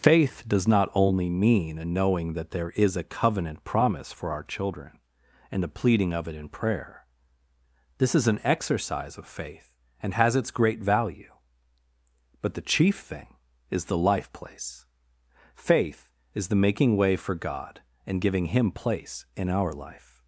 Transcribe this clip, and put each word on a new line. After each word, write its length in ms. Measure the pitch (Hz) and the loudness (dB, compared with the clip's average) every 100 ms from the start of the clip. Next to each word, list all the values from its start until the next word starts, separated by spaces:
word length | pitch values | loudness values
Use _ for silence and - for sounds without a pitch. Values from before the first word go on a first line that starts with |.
Faith 420 | 147 165 147 - 113 | 6 6 2 -2 -2
does 200 | 101 98 | 0 4
not 240 | 104 98 | 4 4
only 340 | 98 98 95 90 | 2 2 2 0
mean 480 | 90 107 113 80 78 | 2 2 2 0 -6
a 60 | |
knowing 480 | 82 90 95 90 82 | -4 0 0 0 -2
that 200 | 82 82 | -6 -6
there 180 | 90 85 | -6 -4
is 260 | - 104 | 0 0
a 80 | 90 | 0
covenant 640 | - - 117 104 82 76 | -8 -2 0 0 -4 -8
promise 480 | - 107 123 78 - | -4 0 0 -2 -8
for 180 | - 85 | -10 -8
our 140 | 76 | -6
children, 520 | 76 - 98 76 71 _ _ _ _ _ _ | -8 -6 -6 -6 -16 _ _ _ _ _ _
and 100 | 95 | -4
the 60 | 85 | -4
pleading 460 | - 123 113 92 | 0 4 4 2
of 120 | 85 | -2
it 100 | 80 | -6
in 120 | 76 76 | -10 -12
prayer. 580 | - 110 98 - - _ _ _ _ _ _ _ _ _ _ | -4 -2 -2 -6 -18 _ _ _ _ _ _ _ _ _ _
This 180 | 127 | 2
is 100 | 165 | 4
an 140 | 113 104 | 2 2
exercise 720 | 120 165 - 123 - 71 71 - | 0 -2 -2 -4 -2 -6 -8 -14
of 100 | - | -14
faith, 480 | - 78 76 _ _ _ _ | -12 -12 -12 _ _ _ _
and 120 | 104 | -6
has 240 | 98 117 117 | 2 4 2
its 140 | 113 | -2
great 280 | - 113 113 | 2 2 2
value. 540 | 98 107 110 - - _ _ _ _ _ _ _ _ _ _ _ | 2 2 0 -6 -20 _ _ _ _ _ _ _ _ _ _ _
But 120 | 104 | -6
the 80 | - | -6
chief 360 | - - 180 - | -4 2 2 2
thing 380 | - 71 - _ _ _ _ | -10 -14 -14 _ _ _ _
is 160 | 92 | -6
the 120 | - 87 | -2 0
life; 340 | 90 101 - | 2 2 -4
place 540 | - - - - - _ _ _ _ _ _ _ | -16 -18 -14 -16 -16 _ _ _ _ _ _ _
faith 600 | - - 165 87 - _ _ _ | -14 2 2 2 -6 _ _ _
is 140 | 107 92 | -8 0
the 80 | |
making 400 | 101 101 101 135 | 2 2 4 2
way 220 | 101 98 92 | 4 2 0
for 180 | - | -4
God 460 | 87 80 69 - - _ _ - | -6 -6 -8 -12 -18 _ _ -6
and 140 | 95 | 0
giving 240 | 98 95 | 0 0
Him 260 | 85 113 110 | 0 2 0
place 540 | - 120 101 - - - | -2 -4 -4 -6 -18 -14
in 140 | - 90 | -6 -2
our 240 | 95 90 | 0 -2
life. 360 | 71 69 - _ _ | -6 -14 -18 _ _